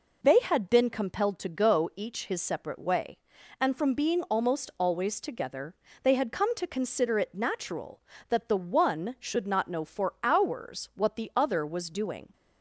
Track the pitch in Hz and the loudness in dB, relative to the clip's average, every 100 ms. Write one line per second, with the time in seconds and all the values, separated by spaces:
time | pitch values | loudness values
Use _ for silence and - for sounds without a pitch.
0 | _ _ 262 415 - 294 185 240 240 - | _ _ 6 6 6 0 4 4 4 -2
1 | 196 - 208 190 185 160 220 170 165 - | -4 0 -2 -2 -8 2 4 6 2 -4
2 | 220 - - 175 - 165 147 - 160 175 | -8 -8 -6 -6 -4 -6 -6 -6 -2 -2
3 | 90 - _ - - - 262 269 294 247 | -4 -16 _ -20 -20 -2 -2 2 0 2
4 | 302 349 - 220 240 285 - - 180 170 | 0 0 0 0 0 -2 -6 -2 0 0
5 | 190 - - 233 135 131 147 - _ - | -4 -4 -10 -6 -6 -6 -10 -14 _ -2
6 | 262 262 247 - 415 480 359 262 254 - | 2 2 0 -2 -2 -2 -4 -4 -4 -2
7 | 240 214 - 180 240 440 - 165 82 - | 0 0 -2 -4 -4 -4 -8 -8 -10 -16
8 | _ - - 226 _ 202 175 254 339 156 | _ -20 -2 -2 _ -2 2 2 2 0
9 | 190 262 - 240 196 190 - 170 156 - | -6 -8 -4 -4 0 -2 -2 -6 -6 -2
10 | 190 _ 240 330 359 147 - - - - | -4 _ 2 2 2 -2 -10 -14 -14 -2
11 | 214 - 226 - 277 180 151 175 170 165 | -2 -2 -2 0 2 0 -2 -4 -6 -6
12 | 208 104 - _ _ _ | -4 -6 -12 _ _ _